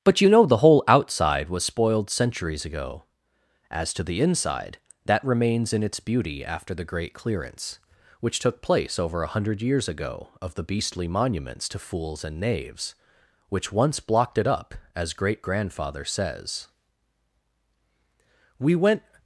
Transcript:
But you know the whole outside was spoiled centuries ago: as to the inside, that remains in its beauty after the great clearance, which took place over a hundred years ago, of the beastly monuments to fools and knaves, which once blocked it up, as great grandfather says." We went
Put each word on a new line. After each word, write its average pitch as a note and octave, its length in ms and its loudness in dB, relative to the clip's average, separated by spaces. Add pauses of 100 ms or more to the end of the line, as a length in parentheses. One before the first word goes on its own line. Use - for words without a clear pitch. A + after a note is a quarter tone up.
But F#3+ 180 4
you G3 80 8
know A3 160 10
the B2 120 6
whole D3 300 8
outside D#2 600 4
was F2 140 -2
spoiled A2 460 0
centuries F2+ 560 -2
ago: C#2+ 380 -8 (680)
as - 240 -4
to - 100 -4
the F2 160 -2
inside, D2 600 -2 (260)
that G#2+ 180 2
remains A#2 500 2
in G#2+ 100 0
its G#2 160 -4
beauty E2+ 440 -4
after E2 300 -8
the E2+ 120 -6
great E2+ 280 -6
clearance, - 640 -6 (420)
which A#2 200 -2
took - 240 -2
place C#3 340 -2
over E2+ 240 -2
a D#2 80 -4
hundred G#2 320 -2
years B2+ 260 0
ago, C#2+ 420 -8 (120)
of F2+ 140 -10
the F2+ 80 -6
beastly F2+ 440 -4
monuments F2 600 -2
to - 80 -10
fools D#2+ 460 -8
and D#2 160 -10
knaves, E2 560 -6 (540)
which - 220 -4
once C3 280 2
blocked A2+ 400 0
it G#2+ 80 0
up, - 260 -4 (220)
as E2+ 180 -4
great G2+ 300 -4
grandfather E2+ 600 -6
says." A#1+ 640 -6 (1900)
We D3+ 180 4
went G3 280 4 (220)